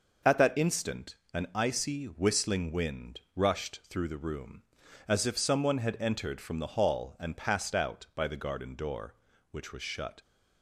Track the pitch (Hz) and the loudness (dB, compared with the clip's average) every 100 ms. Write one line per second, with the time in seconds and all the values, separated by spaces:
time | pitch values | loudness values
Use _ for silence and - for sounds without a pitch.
0 | _ _ 135 139 131 147 165 - - 64 | _ _ 4 8 6 6 2 0 -4 -6
1 | - - _ 87 90 104 120 131 - 143 | -10 -18 _ -4 -2 0 0 0 -2 -4
2 | 127 76 101 - - 95 85 85 82 65 | -8 4 4 4 2 0 2 0 0 -4
3 | 60 - _ - 98 90 - - _ 95 | -12 -16 _ 2 2 2 -6 -12 _ -4
4 | 85 76 80 73 64 - _ _ - - | -2 -2 -4 -4 -8 -16 _ _ -20 -18
5 | - 104 120 - - 139 143 139 113 110 | 0 2 2 0 2 2 2 2 0 0
6 | 113 107 80 67 - 80 76 - 95 64 | -2 0 -2 -6 -6 -4 -2 4 4 4
7 | 64 - 85 85 - 101 - 98 69 57 | -4 -8 -8 -4 0 0 2 0 0 -4
8 | - - 78 73 71 67 65 64 76 62 | -12 -4 -2 -2 -4 -4 -8 -6 -4 -4
9 | 55 _ _ _ _ 78 - 65 - - | -10 _ _ _ _ -12 -10 -10 -8 -6
10 | 60 - _ _ _ _ | -8 -10 _ _ _ _